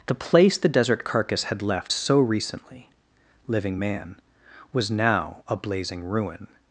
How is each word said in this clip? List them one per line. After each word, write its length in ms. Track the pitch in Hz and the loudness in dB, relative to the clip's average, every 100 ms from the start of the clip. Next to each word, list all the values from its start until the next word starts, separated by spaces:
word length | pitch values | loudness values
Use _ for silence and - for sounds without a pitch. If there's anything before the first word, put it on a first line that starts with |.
| - | -4
The 80 | |
place 420 | 135 - 165 190 - | -6 4 6 6 4
the 120 | 175 | 2
desert 340 | 135 117 113 | 4 2 0
carcass 420 | - 117 104 98 | 0 -2 0 -4
had 160 | - 101 | -4 -4
left 320 | 101 90 - | -2 -4 -4
so 280 | - - 139 | -6 2 2
recently, 680 | 120 107 - - - 127 - _ _ _ _ _ - | 4 0 -4 -12 -16 -20 -20 _ _ _ _ _ -2
living 340 | 110 98 95 | -2 0 -2
man, 380 | 101 92 87 98 _ _ - - - | -2 -4 -8 -18 _ _ -20 -20 -4
was 180 | 131 101 | -4 -2
now 520 | 107 113 101 78 - - | 2 2 2 -2 -12 -6
a 80 | 104 | -6
blazing 480 | 104 95 90 90 | -4 -6 -6 -8
ruin. 420 | 87 110 98 78 - _ _ | -4 -4 -4 -8 -18 _ _